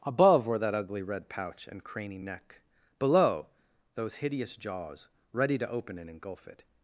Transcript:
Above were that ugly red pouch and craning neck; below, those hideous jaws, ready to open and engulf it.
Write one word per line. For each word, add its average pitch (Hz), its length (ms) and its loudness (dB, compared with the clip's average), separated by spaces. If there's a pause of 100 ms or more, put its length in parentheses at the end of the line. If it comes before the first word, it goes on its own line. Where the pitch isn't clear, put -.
Above 147 440 6
were 117 100 0
that 107 160 0
ugly 101 300 -4
red 95 260 -6
pouch - 380 -8
and 98 160 -14
craning 98 420 -8
neck; - 380 -12 (380)
below, 135 480 4 (480)
those 113 200 -6
hideous 139 400 -4
jaws, 90 540 -10 (240)
ready 135 240 2
to 113 120 -2
open 107 280 -6
and 82 120 -12
engulf 87 380 -14
it. - 160 -20 (200)